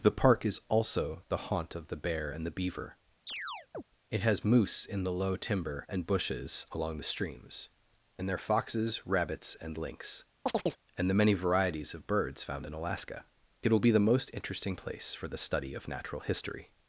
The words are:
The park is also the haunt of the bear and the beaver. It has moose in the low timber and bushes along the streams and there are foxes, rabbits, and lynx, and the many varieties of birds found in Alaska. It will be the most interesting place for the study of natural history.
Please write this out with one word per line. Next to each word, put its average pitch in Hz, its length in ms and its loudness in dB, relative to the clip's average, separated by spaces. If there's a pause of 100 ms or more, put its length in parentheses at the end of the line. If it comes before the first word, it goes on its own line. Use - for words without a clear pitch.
The 107 80 8
park - 340 6
is 104 220 0
also 85 600 0
the - 220 -2
haunt 85 240 -2
of 80 140 -8
the 87 60 -4
bear 78 360 -2
and 80 180 -4
the 80 60 -2
beaver. - 460 -4 (1120)
It 104 120 -2
has 104 240 0
moose 110 420 4
in 98 160 -4
the 92 100 0
low 95 240 0
timber 78 500 -4
and 92 200 -4
bushes 71 640 0
along 80 260 -2
the 73 60 -6
streams - 680 -4 (500)
and 95 100 -2
there 95 60 0
are - 140 -8
foxes, 113 580 0
rabbits, 85 520 0
and 80 160 -6
lynx, - 480 -6 (720)
and 95 140 0
the 95 60 4
many 107 180 6
varieties 90 640 0
of 78 100 -12
birds 80 380 0
found 76 200 -6
in 78 100 -8
Alaska. - 520 -6 (380)
It 113 80 4
will 110 80 6
be 113 100 6
the 107 100 8
most 113 360 4
interesting 95 400 -4
place - 400 -4
for - 140 -6
the - 100 -4
study 69 360 0
of - 140 -10
natural 73 320 -6
history. - 500 -4 (180)